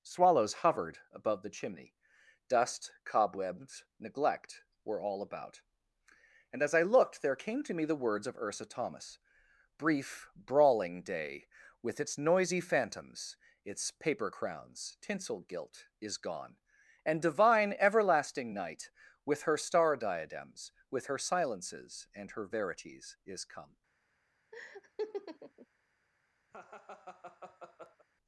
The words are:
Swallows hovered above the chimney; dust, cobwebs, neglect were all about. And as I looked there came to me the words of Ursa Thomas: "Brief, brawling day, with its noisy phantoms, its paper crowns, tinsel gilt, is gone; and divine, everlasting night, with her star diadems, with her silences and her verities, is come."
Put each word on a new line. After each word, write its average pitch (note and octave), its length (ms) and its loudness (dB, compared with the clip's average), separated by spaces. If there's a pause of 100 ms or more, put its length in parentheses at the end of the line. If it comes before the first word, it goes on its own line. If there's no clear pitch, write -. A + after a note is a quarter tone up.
Swallows D#3 500 6
hovered G2 460 0 (120)
above G2+ 320 -2
the G#2 60 -8
chimney; F#2+ 440 -10 (540)
dust, - 460 0 (100)
cobwebs, G2 840 0 (140)
neglect A2+ 640 -2 (200)
were G#2 180 -4
all G2+ 200 -4
about. - 400 -10 (880)
And C3 120 -2
as D3 100 0
I E3 80 8
looked G#3 400 4
there C#3 140 2
came A#3 280 -4
to A3+ 100 -6
me D#3+ 120 0
the D#3 100 2
words A2 320 0
of B2 120 -6
Ursa G#2+ 260 -4
Thomas: G2+ 540 -8 (580)
"Brief, D3 580 -2
brawling A2+ 680 6
day, D#2 460 -6 (340)
with A#2 180 -4
its C#3+ 160 -4
noisy F3 460 2
phantoms, G#2 760 -4 (300)
its - 260 -8
paper A#2 380 -2
crowns, D2 760 -10
tinsel F3+ 380 -6
gilt, - 480 -12 (120)
is G#2+ 180 -8
gone; D2 420 -10 (440)
and D#3 160 0
divine, G3+ 540 4
everlasting E3 840 2
night, E2+ 380 -6 (340)
with C#3+ 180 0
her D3+ 140 4
star E3 380 4
diadems, D#2 760 -6 (180)
with B2 140 -4
her C#3 120 -4
silences G#2 960 -4
and G2 180 -12
her G#2+ 160 -8
verities, E2+ 680 -6 (100)
is F#2 200 -10
come." D2 320 -20 (4000)